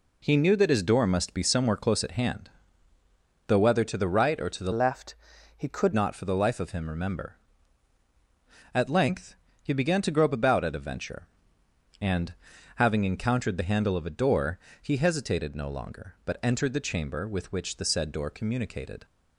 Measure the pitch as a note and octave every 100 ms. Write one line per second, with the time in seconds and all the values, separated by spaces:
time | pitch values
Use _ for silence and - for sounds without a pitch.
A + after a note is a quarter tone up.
0 | _ _ - D3 E3 G3+ F#3 B2 F2+ A#2+
1 | G#2 F2+ - F#2+ F2+ B2+ B2+ G2 - G#2
2 | - - A#2+ - - _ _ _ _ _
3 | _ _ _ _ - G#2 A2 A#2 A2 F#2+
4 | F#2+ G2 C3+ D#3 F2+ - F#2 A2 B2+ B2+
5 | - - - - - _ C#3+ - G3 A2
6 | G2+ - F#2 F#2+ G#2 - F2 F2 D#2+ D#2
7 | F#2+ F2 - - _ _ _ _ _ _
8 | _ _ _ _ _ - - B2+ B2 F3
9 | C#3 F#3 - - _ _ - C3+ C3 F#3+
10 | F#3+ D3+ D3+ B2+ C3 A2 D#2+ D2 C#2 C2
11 | - - - _ _ _ _ _ _ _
12 | G2+ F2+ E2+ - - - - - A#2 G#2+
13 | G2 F2+ B2 B2 A#2 F2 F2 G#2+ G#2 F2+
14 | D#2+ D2+ C3 F#2 C#2+ F2 - - - C#3
15 | F3 D#3+ - F2 D#2 C#2+ C#2+ C#2 A#1 -
16 | - - - - B2 B2 C#3+ C#3 - F2+
17 | D2 D2 G#2 G2 - F#2+ - - G2 F2+
18 | D#2 D2+ D2 - A2 B2 A2+ - C2 G#1
19 | - _ _